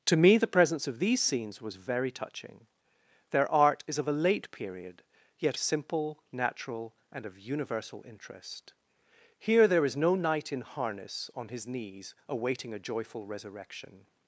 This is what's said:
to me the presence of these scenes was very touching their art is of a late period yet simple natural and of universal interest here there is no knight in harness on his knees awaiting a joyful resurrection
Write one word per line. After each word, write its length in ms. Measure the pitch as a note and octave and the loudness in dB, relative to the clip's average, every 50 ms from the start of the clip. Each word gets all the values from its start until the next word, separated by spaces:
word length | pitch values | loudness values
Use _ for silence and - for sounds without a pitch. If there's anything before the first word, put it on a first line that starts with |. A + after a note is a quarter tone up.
| _ | _
to 120 | - F3 | 4 6
me 200 | D#3+ E3 F#3 A3 | 8 10 10 10
the 100 | A3+ A#3+ | 8 4
presence 400 | - - F3+ F3 D3 C#3 C#3 - | 4 6 6 6 6 4 -4 -4
of 120 | C#3+ A#2+ A#2 | -6 -4 -2
these 220 | E3+ A3 B3 A#3+ | 0 0 2 2
scenes 400 | - - D3 B2 A2+ G#2 G2 - | 0 0 0 -2 -4 -6 -10 -10
was 140 | A2+ G#2+ G2 | -10 -10 -10
very 360 | F#2 F#2+ C3 B2 B2 C3 C3 | -10 -6 -4 -2 -2 -2 -2
touching 500 | B2+ - - - - - - - - - - _ _ _ _ _ _ _ _ _ _ _ _ _ | -4 -6 -10 -10 -10 -14 -16 -16 -18 -20 -20 _ _ _ _ _ _ _ _ _ _ _ _ _
their 180 | - C#3 C#3 - | 0 0 2 4
art 320 | D#3+ D3+ D3 D3 D3 - - | 4 6 6 6 4 2 -8
is 100 | - C#3 | -6 -4
of 100 | D3 C3+ | -4 -2
a 40 | D3 | -2
late 400 | D3 D3 D#3+ F3+ G#3 - - - | 0 2 2 2 2 0 -4 -12
period 520 | - - A#2+ F#2+ F#2 F#2 F2 F#2 F2+ - _ _ _ _ _ _ _ _ | -12 -10 -8 -8 -8 -10 -12 -14 -16 -18 _ _ _ _ _ _ _ _
yet 180 | D#3 C#3+ B2+ | -2 -2 -2
simple 640 | - - - D#3+ D3+ D3 - F3 D#3+ D3+ D3+ D3+ _ _ _ | 0 -2 -2 -2 -2 -2 -4 -4 -4 -4 -4 -8 _ _ _
natural 640 | - B2+ B2 A#2+ - - - - A#2+ A2+ A2+ A2+ _ _ _ _ | -4 -2 -2 -2 -2 -6 -10 -8 -8 -8 -8 -10 _ _ _ _
and 140 | - A2+ G#2+ | -14 -12 -12
of 120 | G#2 F#2 G2 | -12 -14 -12
universal 680 | G2 A2+ C#3 D3+ C3+ - A#2 A2 - - - G#2 - A#2+ | -8 -6 -4 -4 -2 -4 -4 -6 -6 -8 -14 -14 -16 -16
interest 640 | A2 G2+ - - G#2 G2 - - - - _ - _ _ _ _ _ _ _ _ _ _ _ _ _ _ | -18 -18 -16 -18 -18 -16 -16 -16 -16 -16 _ -20 _ _ _ _ _ _ _ _ _ _ _ _ _ _
here 300 | - A3 A3+ A3+ A3 G3 | 0 4 6 8 8 8
there 160 | F3+ E3+ D3 | 6 4 4
is 120 | C3+ A2 | 2 0
no 180 | C#3 D#3 E3+ F#3 | 2 2 2 2
knight 380 | F#3+ E3+ D#3+ D#3 D#3 C#3+ - | 2 2 0 0 -2 -4 -6
in 100 | D3 B2+ | -6 -8
harness 680 | A2+ - - D3+ C3 A2+ G2+ G2+ F#2+ - - - - - _ | -8 -8 -6 -4 -4 -4 -4 -8 -12 -12 -10 -12 -12 -10 _
on 120 | C3 A#2 G#2 | -10 -10 -8
his 180 | A#2 A#2+ G#2+ | -10 -10 -10
knees 480 | A#2+ B2+ B2+ A2+ G2 F#2+ G2 F#2+ - - _ _ - | -8 -8 -8 -8 -10 -12 -14 -16 -16 -18 _ _ -8
awaiting 440 | C#3+ A#2 A2+ B2+ C3 - - A#2+ | -6 -4 -2 -2 -4 -4 -6 -10
a 60 | A2 G2+ | -10 -10
joyful 480 | F#2 - A#2 A2+ A2 - - A#2 G#2 | -8 -6 -6 -6 -6 -8 -12 -12 -10
resurrection 800 | G2 G#2 G2+ G#2 G#2 G2 G#2 F#2+ _ - - - - G2 F#2+ G2+ _ _ _ _ | -10 -10 -10 -10 -12 -14 -14 -16 _ -14 -16 -16 -16 -20 -20 _ _ _ _ _